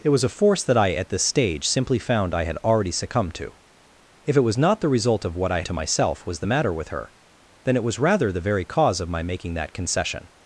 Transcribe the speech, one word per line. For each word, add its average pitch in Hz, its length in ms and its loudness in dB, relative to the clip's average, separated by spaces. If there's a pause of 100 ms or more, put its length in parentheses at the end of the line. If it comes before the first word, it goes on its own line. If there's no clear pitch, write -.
It 156 60 2
was 135 140 4
a 127 60 0
force 208 340 2
that 120 140 2
I 98 160 4
at 90 160 -4
this 95 140 -2
stage 90 440 0
simply 131 320 0
found 101 340 0
I 85 120 -2
had 80 180 -6
already 110 280 2
succumbed 95 440 -2
to. - 180 -10 (720)
If 143 100 0
it 139 60 6
was 113 160 2
not 180 240 2
the 165 80 0
result 117 360 2
of 87 100 -4
what 90 160 0
I 87 160 0
to - 60 -6
myself 78 540 -2
was 87 140 -6
the 92 60 -4
matter 113 300 0
with 80 140 -6
her, 62 260 -8 (500)
then 127 120 2
it 113 80 0
was 113 160 -2
rather 151 320 2
the 87 80 -2
very 98 240 0
cause 117 360 2
of 85 100 -6
my 82 120 -4
making 87 340 -6
that 78 180 -6
concession. - 560 -4 (160)